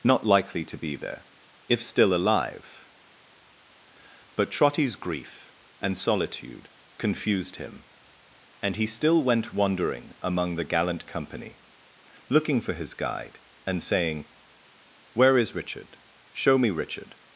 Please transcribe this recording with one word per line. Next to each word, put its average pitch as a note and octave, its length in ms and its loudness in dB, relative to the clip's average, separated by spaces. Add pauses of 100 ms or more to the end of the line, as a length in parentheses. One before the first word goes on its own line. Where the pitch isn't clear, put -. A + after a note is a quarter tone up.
Not C3 220 4
likely F#2+ 400 2
to - 120 -12
be D2+ 180 -6
there, G1+ 300 -10 (440)
if A#2+ 140 2
still G2+ 320 4
alive! F2 760 -2 (1500)
But G2+ 140 0
Trotty's C#3+ 460 2
grief - 580 -10 (260)
and F#2+ 160 -2
solitude E2 760 -2 (280)
confused G2+ 600 -2
him; - 280 -12 (800)
and G2 140 -2
he A2 100 0
still D#3+ 340 2
went A#2 320 0
wandering F2+ 600 0 (100)
among F2 320 0
the E2 80 -2
gallant E2+ 420 0
company, - 540 -10 (680)
looking C#3+ 320 2
for G2 120 -6
his D#2+ 220 -8
guide, G#1+ 420 -6 (300)
and F#2 120 0
saying, D#2+ 460 0 (880)
'Where C3 240 6
is A2+ 160 2
Richard? - 440 -10 (360)
Show C3+ 240 4
me B2 140 4
Richard! - 440 -6 (200)